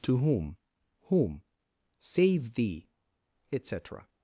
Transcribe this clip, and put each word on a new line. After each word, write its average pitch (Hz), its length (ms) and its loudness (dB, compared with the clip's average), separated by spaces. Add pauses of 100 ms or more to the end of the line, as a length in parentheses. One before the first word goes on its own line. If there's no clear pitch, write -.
To 127 140 2
whom 117 400 0 (480)
whom, 101 360 0 (580)
save 180 540 2
Thee, 95 340 -4 (640)
et 139 140 -6
cetera. - 440 -10 (140)